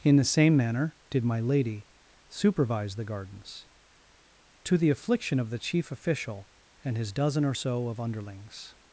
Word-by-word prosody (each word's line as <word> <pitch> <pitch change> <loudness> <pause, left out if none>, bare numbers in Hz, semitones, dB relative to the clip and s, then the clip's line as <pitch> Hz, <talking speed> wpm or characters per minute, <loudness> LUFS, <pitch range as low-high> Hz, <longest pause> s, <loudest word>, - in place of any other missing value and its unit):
In 145 -2 +8
the 140 - +7
same 155 +3 +6
manner 130 +5 0 0.2
did 135 -4 +1
my 115 -1 0
lady 115 -4 0 0.4
supervise 120 - 0
the 115 0 -7
gardens, 100 -1 -11 1.0
to 180 - +3
the 170 -3 +4
affliction 165 - 0
of 115 -3 -4
the 120 - -5
chief 170 +7 -2
official 115 - -4 0.4
and 125 -5 -3
his 110 -3 -4
dozen 145 +4 +1
or 135 - +1
so 120 -1 -2
of 115 - -8
underlings. 105 -3 -9
120 Hz, 160 wpm, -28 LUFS, 110-145 Hz, 1.0 s, In